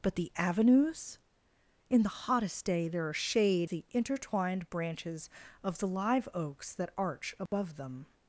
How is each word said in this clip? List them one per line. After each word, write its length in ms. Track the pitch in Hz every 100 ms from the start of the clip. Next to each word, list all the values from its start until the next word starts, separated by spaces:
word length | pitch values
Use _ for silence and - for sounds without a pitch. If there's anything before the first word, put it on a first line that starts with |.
But 160 | 196 -
the 160 | 170 -
avenues? 800 | 175 175 226 254 311 320 - - _ _ _ _ _ _ _
In 140 | 247
the 120 | 202 -
hottest 480 | - 247 208 -
day 240 | - 175 165
there 200 | 170 160
are 60 |
shade 560 | 151 - 226 202 185 170
the 160 | 165 -
intertwined 760 | 240 233 269 - 202 180 185 170
branches 640 | 170 165 160 170 160 - - - -
of 160 | 196 170
the 80 | 196
live 420 | 185 208 254 -
oaks 400 | 180 151 139 -
that 180 | - 175 -
arch 380 | 185 127 - -
above 380 | 190 202 185 151
them. 300 | 135 127 143 _